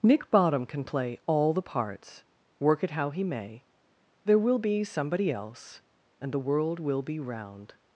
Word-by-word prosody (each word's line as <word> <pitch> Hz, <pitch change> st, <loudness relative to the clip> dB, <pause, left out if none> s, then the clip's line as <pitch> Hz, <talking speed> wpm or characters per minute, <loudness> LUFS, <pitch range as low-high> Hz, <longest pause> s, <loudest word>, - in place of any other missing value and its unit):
Nick 280 Hz, +7 st, +6 dB
Bottom 165 Hz, -, +5 dB
can 140 Hz, +2 st, -6 dB
play 125 Hz, -3 st, -4 dB
all 155 Hz, -1 st, +4 dB
the 185 Hz, -, 0 dB
parts, 105 Hz, -, -6 dB, 0.4 s
work 155 Hz, +3 st, +3 dB
it 185 Hz, -, +1 dB
how 145 Hz, -2 st, -2 dB
he 185 Hz, +6 st, -3 dB
may; 115 Hz, -, -6 dB, 0.6 s
there 210 Hz, +1 st, +7 dB
will 245 Hz, +4 st, +3 dB
be 210 Hz, -2 st, 0 dB
somebody 175 Hz, +1 st, -1 dB
else, 110 Hz, +3 st, -10 dB, 0.4 s
and 140 Hz, 0 st, -7 dB
the 140 Hz, -, -1 dB
world 150 Hz, +5 st, 0 dB
will 140 Hz, -4 st, -1 dB
be 155 Hz, +3 st, -6 dB
round. 105 Hz, -7 st, -10 dB
150 Hz, 175 wpm, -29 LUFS, 125-185 Hz, 0.6 s, there